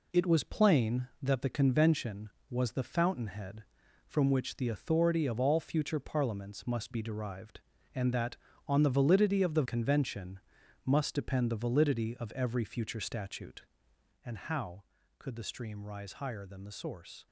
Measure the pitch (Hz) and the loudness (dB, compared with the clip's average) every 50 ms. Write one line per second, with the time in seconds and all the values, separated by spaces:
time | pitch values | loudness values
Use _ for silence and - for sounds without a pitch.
0 | _ _ - 175 170 180 165 160 - _ - - 214 208 175 131 113 110 120 127 | _ _ 0 2 4 4 2 2 2 _ 2 4 6 6 8 6 4 2 0 0
1 | 123 - - _ 139 131 139 123 - 131 - - 135 135 123 156 156 165 156 - | -2 -4 -8 _ 0 0 0 0 0 -2 2 4 4 6 6 6 6 6 4 2
2 | - 117 101 101 107 104 _ _ _ _ 123 123 127 117 - 143 120 - - 175 | -2 -6 -6 -8 -10 -12 _ _ _ _ -2 0 0 0 -2 -4 -6 -2 0 0
3 | 170 185 180 123 117 101 90 104 98 92 101 107 - _ _ _ _ _ _ _ | 0 0 0 -2 -6 -6 -6 -8 -8 -8 -10 -12 -16 _ _ _ _ _ _ _
4 | _ _ - 151 139 139 135 131 131 - - - 131 117 107 - - - 160 165 | _ _ 0 2 4 4 4 2 0 -4 -4 -2 -2 -2 -2 -4 -2 0 2 4
5 | 170 170 165 165 156 127 110 113 127 139 151 165 - - - 160 147 - 156 147 | 4 4 2 2 0 0 0 0 2 2 2 0 -2 -2 -2 -2 -2 0 -4 -6
6 | - - - 156 143 120 104 101 98 101 104 - - 123 120 113 - - - 113 | -6 -2 -2 0 0 0 -2 -4 -6 -10 -12 -8 -4 -2 -2 -2 -4 -4 -6 -4
7 | 107 113 107 107 107 101 92 95 98 107 _ - _ _ _ _ _ _ _ 135 | -4 -4 -6 -4 -6 -6 -8 -10 -12 -16 _ -20 _ _ _ _ _ _ _ 0
8 | 127 127 120 120 117 120 - _ _ _ _ _ _ - 143 147 151 143 123 139 | 0 0 2 0 -2 -4 -6 _ _ _ _ _ _ 0 4 4 4 4 4 4
9 | 135 147 180 196 208 196 202 196 190 170 151 156 131 - - 117 113 127 143 147 | 6 6 6 6 4 2 2 0 0 2 2 0 0 0 0 -2 0 2 2 2
10 | 139 - - 104 92 90 95 95 _ _ _ _ - _ _ _ _ 131 135 151 | 0 -2 -4 -8 -8 -10 -12 -14 _ _ _ _ -20 _ _ _ _ 2 2 2
11 | 143 - - 143 120 - 135 127 123 117 113 107 120 120 120 143 156 147 131 117 | 2 0 -4 -4 -2 0 0 2 2 0 0 -2 -2 0 2 4 4 4 2 0
12 | 113 110 120 - 120 107 - 131 127 117 117 123 110 - - 120 110 - - 113 | -2 -4 -4 -6 -8 -8 -4 -4 -4 -2 0 -2 -4 -2 -4 -6 -6 -4 -6 -8
13 | - - - 110 98 98 - - 98 - - - - _ _ _ _ _ _ _ | -6 -6 -6 -6 -6 -8 -10 -12 -12 -12 -14 -18 -20 _ _ _ _ _ _ _
14 | _ _ _ _ _ 123 113 101 - - 165 143 110 90 87 98 - _ _ _ | _ _ _ _ _ -10 -10 -10 -6 -4 -4 -4 -4 -6 -10 -14 -20 _ _ _
15 | _ _ _ _ - 147 117 117 107 - - - 120 110 107 104 104 104 104 101 | _ _ _ _ -10 -10 -8 -8 -10 -10 -8 -8 -8 -8 -8 -8 -8 -8 -8 -10
16 | 101 98 - - 147 131 117 104 98 92 101 95 98 101 98 - - 156 110 87 | -10 -12 -10 -8 -8 -6 -6 -8 -10 -10 -12 -12 -12 -12 -10 -8 -8 -8 -8 -8
17 | 85 - - - - _ | -12 -18 -18 -20 -20 _